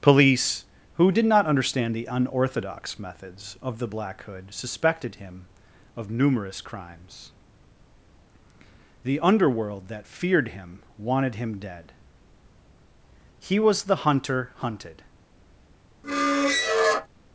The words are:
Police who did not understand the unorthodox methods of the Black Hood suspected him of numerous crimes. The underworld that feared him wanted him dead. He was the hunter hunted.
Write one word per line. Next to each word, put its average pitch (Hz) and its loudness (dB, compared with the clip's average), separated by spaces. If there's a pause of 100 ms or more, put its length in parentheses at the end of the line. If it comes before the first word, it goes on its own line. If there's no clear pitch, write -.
Police 139 6 (300)
who 185 6
did 220 2
not 214 6
understand 127 0
the 113 -6
unorthodox 127 -2
methods 92 -14
of 120 -8
the 120 -4
Black 104 -10
Hood 95 -14
suspected 131 -4
him 92 -16 (480)
of 107 -10
numerous 113 0
crimes. 87 -16 (1700)
The 139 -2
underworld 113 2
that 110 -12
feared 170 0
him 90 -14 (180)
wanted 123 -2
him 110 -6
dead. 87 -14 (1500)
He 196 0
was 214 4
the 185 0
hunter 131 0
hunted. 101 -8 (2250)